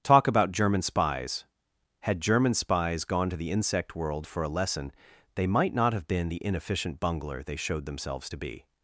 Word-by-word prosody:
Talk 140 -1 +9
about 105 -4 +5
German 100 0 +3
spies! 65 -6 0 0.6
Had 100 -5 -1
German 120 +6 +4
spies 85 -4 +1
gone 90 0 0
to 90 - -5
the 85 +1 -5
insect 95 -4 0
world 75 -2 -4
for 80 +1 -5
a 80 - -2
lesson, 80 -4 -2 0.4
they 95 - 0
might 100 - +3
not 120 -1 +3
have 100 -9 -5
been 85 -2 -1
the 85 +1 -6
inefficient 95 -6 -3
bungler 75 -6 -3
they - - -7
showed 75 -3 -3
themselves 70 -2 -6
to - - -9
be. - - -9
90 Hz, 190 wpm, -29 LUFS, 80-100 Hz, 0.6 s, Talk